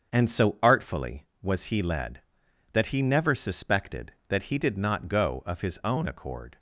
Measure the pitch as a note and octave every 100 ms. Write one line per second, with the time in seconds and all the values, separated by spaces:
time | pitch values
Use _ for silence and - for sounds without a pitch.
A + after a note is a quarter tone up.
0 | _ A#2+ A#2 - G#2+ - A#2 C3 - D#2+
1 | B1 C2+ _ _ F#2+ F#2+ - G#2+ E2+ D#2
2 | A#1 B1 _ _ _ _ _ A2 A2+ C3+
3 | C3 C#3+ E3 C3 - F#2 - G2 - B1
4 | A1+ _ _ G2 - C#3 D3 F#2+ G#2 G#2
5 | F2 G2+ E2+ C2 - F2 F#2+ - G#2 C3
6 | E3+ - C#2 B1 A#1 -